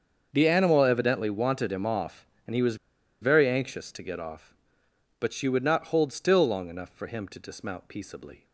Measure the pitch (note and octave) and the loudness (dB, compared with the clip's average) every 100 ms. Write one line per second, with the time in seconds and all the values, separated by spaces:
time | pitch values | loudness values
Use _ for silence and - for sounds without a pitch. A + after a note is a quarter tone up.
0 | _ _ _ C3+ D#3 F3 F#3+ D3+ C3 A#2+ | _ _ _ 2 4 4 4 6 6 4
1 | A#2+ G#2+ G#2+ G2+ B2 C3 A2 F#2+ G#2+ A2 | 2 0 -2 -2 -2 -2 -2 -2 -2 -2
2 | D#2+ - _ _ - A#2+ B2 G#2+ _ _ | -4 -10 _ _ -6 0 0 -2 _ _
3 | _ _ A#2 D3+ C3+ C3 B2+ - - - | _ _ 4 4 4 0 -4 -10 -14 -14
4 | F2+ E2+ D#2+ D#2+ _ _ _ _ _ _ | -8 -8 -8 -12 _ _ _ _ _ _
5 | _ _ A#2 - C3+ B2+ C3+ D#3+ - E3 | _ _ -6 -4 -2 0 0 -2 0 0
6 | D3+ - - F#3+ C#3 G2 F2 F2 F2 _ | 0 -2 2 4 4 0 -4 -10 -12 _
7 | G2+ A2+ G2 - - - G#2+ F2+ _ G#2 | -10 -8 -10 -12 -16 -12 -10 -10 _ -14
8 | F#2 D2+ C#2+ C#2 _ | -12 -14 -16 -20 _